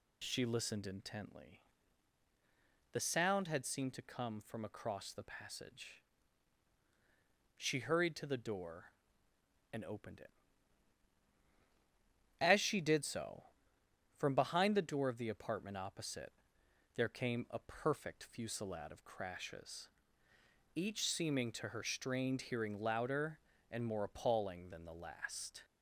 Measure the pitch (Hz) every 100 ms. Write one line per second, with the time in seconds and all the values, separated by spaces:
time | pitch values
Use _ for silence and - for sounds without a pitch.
0 | _ _ - - 123 117 - 107 98 95
1 | - 107 98 - 64 - _ _ _ _
2 | _ _ _ _ _ _ _ _ _ 120
3 | - - 180 196 175 151 - - 131 -
4 | - - 120 107 - 117 107 - 117 98
5 | - - - - 101 - - - - -
6 | _ _ _ _ _ _ _ _ _ _
7 | _ _ _ _ _ _ - 139 117 165
8 | 175 151 147 127 113 98 85 85 - _
9 | _ _ _ _ _ _ _ 117 90 104
10 | 98 92 - _ _ _ _ _ _ _
11 | _ _ _ _ _ _ _ _ _ _
12 | _ _ _ _ 170 202 - 202 151 156
13 | - - 62 50 - _ _ _ _ _
14 | _ _ 147 135 131 170 202 202 160 147
15 | 135 117 113 104 - 104 92 98 98 -
16 | - - 65 _ _ _ _ _ _ -
17 | 113 - 123 120 - - - - 156 143
18 | 85 - - - 110 - 98 85 76 90
19 | - - 92 90 - - - - - _
20 | _ _ _ - - _ _ 156 202 214
21 | - - 165 135 120 - 113 117 - -
22 | 135 127 131 131 - 120 110 101 110 113
23 | 123 139 156 156 _ _ _ 117 117 107
24 | 101 - 127 113 98 87 90 82 82 85
25 | 82 - - - - - - _